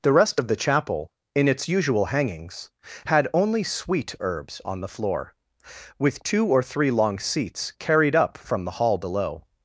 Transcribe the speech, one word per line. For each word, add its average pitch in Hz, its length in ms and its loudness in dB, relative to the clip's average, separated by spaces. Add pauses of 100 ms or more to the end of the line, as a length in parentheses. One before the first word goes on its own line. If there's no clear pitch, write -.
The 143 100 4
rest 170 280 4
of 127 80 -2
the 113 80 2
chapel, 104 560 0 (240)
in 143 140 4
its - 200 0
usual 143 380 2
hangings, 87 640 -6 (360)
had 147 260 4
only 208 320 2
sweet - 560 -4
herbs 82 440 -6
on 95 180 -6
the 95 60 -6
floor; 90 460 -4 (640)
with 139 240 0
two 220 240 0
or 131 160 4
three 143 280 0
long 107 280 2
seats - 600 -6
carried 156 360 2
up 151 220 2
from 95 300 -4
the 90 60 -6
hall 117 260 0
below. 90 480 -4 (180)